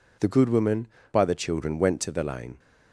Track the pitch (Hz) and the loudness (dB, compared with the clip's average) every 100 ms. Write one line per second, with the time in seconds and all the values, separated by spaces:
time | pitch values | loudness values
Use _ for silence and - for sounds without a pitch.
0 | _ _ 104 135 127 117 107 107 117 _ | _ _ 0 2 4 2 2 -2 -6 _
1 | _ 107 90 90 - 80 76 78 92 80 | _ 2 2 0 -2 -4 -2 0 0 0
2 | - 80 73 64 60 62 _ _ _ | -4 -4 -6 -8 -12 -16 _ _ _